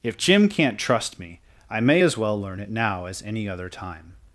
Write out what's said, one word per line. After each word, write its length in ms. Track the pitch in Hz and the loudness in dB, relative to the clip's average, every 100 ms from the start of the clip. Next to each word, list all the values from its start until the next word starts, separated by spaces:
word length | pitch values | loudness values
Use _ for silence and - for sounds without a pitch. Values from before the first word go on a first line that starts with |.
If 140 | 120 - | -6 -2
Jim 320 | - 202 208 | 4 6 6
can't 300 | - 143 98 | 4 0 0
trust 400 | - 117 - - | 0 0 0 -10
me, 200 | 87 87 _ _ _ | -16 -16 _ _ _
I 100 | 110 | 0
may 220 | 120 165 | 4 6
as 180 | 175 113 | 4 2
well 240 | 107 104 | -2 -2
learn 200 | 98 92 | -6 -10
it 100 | 101 | -8
now 360 | 110 113 92 90 | -2 -2 -2 -8
as 180 | 95 | -10
any 240 | 104 110 104 | -8 -6 -6
other 220 | 90 90 | -8 -10
time. 460 | - 92 80 82 87 - | -12 -12 -14 -18 -20 -20